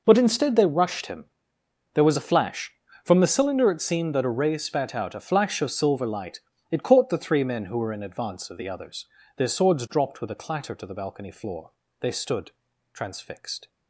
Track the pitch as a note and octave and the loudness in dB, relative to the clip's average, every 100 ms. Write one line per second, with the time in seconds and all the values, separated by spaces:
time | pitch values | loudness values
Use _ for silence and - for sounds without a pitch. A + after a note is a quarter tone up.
0 | - G#3+ A#3+ - A#3+ A#3 F#3+ D3 F3 - | 8 8 6 2 2 4 4 2 -2 -4
1 | - E2+ - _ _ _ _ _ _ - | -10 -14 -14 _ _ _ _ _ _ 2
2 | D3+ C#3+ - E3+ G2+ - - _ _ - | 4 2 2 0 2 -8 -14 _ _ -18
3 | - F3+ F3+ - C#4 C4+ A#3+ E3 - E3+ | 4 4 6 2 2 4 2 2 -4 -2
4 | E3 C#3 B2+ A#2 D3+ D#3 - D3+ C3 A#2+ | 0 -2 -2 0 -2 -2 -4 -6 -4 -6
5 | F#2 G2+ - F#3+ G3+ - C3+ - D3+ C3+ | -6 -10 -2 0 0 -2 -4 0 0 0
6 | A#2+ G#2 F2+ - _ _ _ D#3 - C4 | -2 -6 -10 -16 _ _ _ -6 6 6
7 | B3+ E3 - D3+ C3 A#2+ F#2+ A#2 A2+ G#2+ | 6 -4 0 2 2 -2 -4 -4 -4 -4
8 | G2+ F#2+ A2+ F#2 - F2+ F#2 F2+ D#2+ - | -8 -6 -6 -8 -14 -10 -8 -8 -12 -16
9 | - _ _ - B2+ - F#3+ D#3 A#2 D3+ | -18 _ _ -4 -2 2 2 2 0 -2
10 | C3+ - A2 - - D#3 C3 G2+ F#2 G2 | -2 -6 -10 -10 -8 -8 -8 -12 -10 -10
11 | G2 - G2 - A2 E2+ E2 _ _ _ | -10 -10 -16 -12 -10 -10 -14 _ _ _
12 | B2+ - - A#2 F2 _ _ _ _ - | -8 -6 -4 -6 -6 _ _ _ _ -12
13 | G2+ F#2 - - - - - _ | -10 -10 -16 -16 -14 -14 -16 _